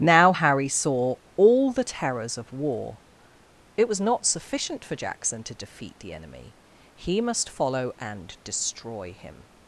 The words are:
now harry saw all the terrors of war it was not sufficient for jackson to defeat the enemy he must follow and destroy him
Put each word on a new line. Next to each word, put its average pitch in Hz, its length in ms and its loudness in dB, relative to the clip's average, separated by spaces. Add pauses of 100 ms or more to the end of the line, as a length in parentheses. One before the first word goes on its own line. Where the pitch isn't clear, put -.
now 170 300 8
harry 143 380 2
saw 127 480 0 (180)
all 247 380 8
the 247 100 -2
terrors 123 540 -6
of 117 160 -12
war 113 460 -6 (760)
it 233 120 2
was 196 100 -2
not 214 260 0
sufficient - 600 -4
for 160 100 -8
jackson 110 480 -8
to 113 120 -12
defeat - 440 -16
the 90 140 -14
enemy 78 420 -18 (400)
he 190 260 -2
must 233 280 -4
follow 131 500 -2
and 104 460 -12
destroy 104 680 -8
him - 360 -20 (180)